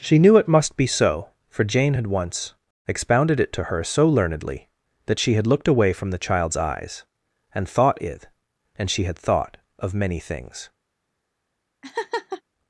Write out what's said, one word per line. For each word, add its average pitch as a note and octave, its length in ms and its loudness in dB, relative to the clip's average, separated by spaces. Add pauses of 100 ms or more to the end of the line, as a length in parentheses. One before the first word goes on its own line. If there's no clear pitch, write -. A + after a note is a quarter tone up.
She D#3 140 4
knew F#3+ 200 8
it G3 100 4
must D#3+ 300 2
be C3+ 100 0
so, E2+ 420 0 (220)
for - 120 -2
Jane B2+ 300 0
had B2+ 160 -2
once F#2 460 -6 (340)
Expounded C#3 540 0
it - 100 0
to F#2 140 -6
her E2+ 180 -4
so D3 240 2
learnedly D#2+ 640 -2 (380)
That A2 120 -2
she B2 140 0
had G#2+ 120 2
looked C3 220 0
away A#2 240 4
from F#2+ 200 -6
the F2+ 60 -6
child's F2 380 -2
eyes D#2 480 -6 (500)
And F#2+ 140 -6
thought; - 340 0
it - 280 -10 (480)
and G2 120 -4
she - 140 -2
had F2+ 160 -6
thought - 380 -2 (200)
of F#2 160 -8
many F#2+ 280 -4
things. - 480 -12 (2000)